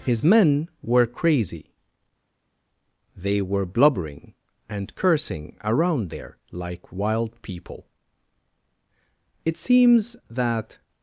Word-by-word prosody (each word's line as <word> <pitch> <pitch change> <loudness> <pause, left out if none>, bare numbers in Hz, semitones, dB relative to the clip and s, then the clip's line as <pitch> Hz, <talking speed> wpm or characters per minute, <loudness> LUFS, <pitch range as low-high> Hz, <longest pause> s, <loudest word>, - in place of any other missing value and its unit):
His 120 0 0
men 165 -6 +5
were 125 -4 +3
crazy. 120 - -1 1.4
They 100 +2 -1
were 100 0 -2
blubbering 90 - +1 0.4
and 100 -2 -7
cursing 150 - 0
around 120 - 0
there - - -11
like 90 0 -9
wild 110 +4 -3
people. 90 -4 -11 1.6
It 165 0 -1
seems 240 -2 +4
that 115 -2 -3
115 Hz, 95 wpm, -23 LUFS, 100-155 Hz, 1.6 s, men